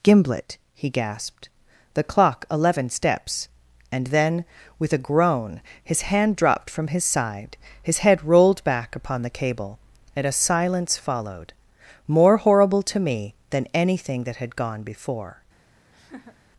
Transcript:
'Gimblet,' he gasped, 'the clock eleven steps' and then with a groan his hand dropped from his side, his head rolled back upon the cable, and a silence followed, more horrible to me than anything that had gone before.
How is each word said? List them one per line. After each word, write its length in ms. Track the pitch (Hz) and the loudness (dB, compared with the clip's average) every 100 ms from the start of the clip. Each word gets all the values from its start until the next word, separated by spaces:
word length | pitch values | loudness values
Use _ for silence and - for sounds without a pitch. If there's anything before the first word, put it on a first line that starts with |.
'Gimblet,' 540 | 202 208 143 92 - - _ | 8 6 4 -4 -8 -20 _
he 160 | _ 143 | _ -6
gasped, 600 | 123 110 104 - _ - _ _ _ _ | -4 -4 -8 -14 _ -20 _ _ _ _
'the 100 | - | -6
clock 420 | - - 180 120 - | -2 4 2 2 -6
eleven 400 | 156 170 160 127 | 0 0 0 -4
steps' 580 | - 160 113 - - - _ _ _ _ | -2 -2 -2 -6 -10 -12 _ _ _ _
and 160 | 131 127 | -6 0
then 380 | 151 156 170 170 - - _ | 2 2 -2 -6 -20 -20 _
with 140 | 156 | -4
a 40 | 147 | -4
groan 640 | 127 147 175 135 107 - - - | 0 2 2 0 -4 -12 -18 -20
his 180 | - 165 | -6 -4
hand 340 | - 202 214 | -2 0 0
dropped 340 | 190 156 - - | 2 2 2 -4
from 180 | - 156 | -8 -4
his 180 | 175 | -4
side, 500 | - 147 117 101 110 - - - | -2 -2 -4 -8 -14 -20 -20 -10
his 160 | - 165 | -6 0
head 240 | 208 190 | 2 2
rolled 400 | 151 170 185 190 | 4 6 6 4
back 320 | - 123 117 | -2 -4 -6
upon 260 | - - 127 | -14 -8 -6
the 80 | 120 | -6
cable, 500 | - 131 113 101 110 _ _ _ | -6 -6 -4 -10 -14 _ _ _
and 100 | - | -6
a 60 | 139 | -4
silence 680 | 135 - 170 180 180 175 - | -2 0 0 0 -2 -4 -4
followed, 560 | - 123 104 90 82 _ _ _ - - - | -4 -4 -6 -12 -16 _ _ _ -20 -16 0
more 300 | 156 180 214 | 6 6 6
horrible 440 | 214 202 202 202 | 4 6 6 2
to 180 | 190 208 | -2 -2
me 360 | 170 113 104 _ _ | -2 -4 -8 _ _
than 160 | 139 123 | -4 -2
anything 500 | 165 180 185 - 127 | 0 0 -2 -4 -6
that 140 | 123 117 | -6 -8
had 180 | 120 | -10
gone 260 | - 117 107 | -6 -6 -6
before. 600 | 107 107 - 117 90 - _ _ _ _ _ _ _ - 233 _ _ | -12 -10 -8 -8 -10 -18 _ _ _ _ _ _ _ -20 -20 _ _